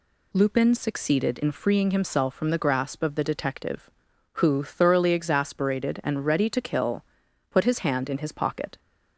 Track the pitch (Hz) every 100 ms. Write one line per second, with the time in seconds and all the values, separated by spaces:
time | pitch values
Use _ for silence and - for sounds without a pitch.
0 | _ _ _ 185 208 233 233 240 - -
1 | - 139 135 123 147 - 202 202 196 190
2 | 190 143 131 - 156 165 147 131 143 -
3 | 156 151 147 151 143 - - - - _
4 | _ _ _ - 160 139 143 - 175 180
5 | 175 170 165 143 147 - 135 135 147 156
6 | 147 139 143 160 220 - - 131 120 117
7 | _ _ _ _ _ 185 190 247 160 127
8 | 131 139 156 - - - - - _ _
9 | _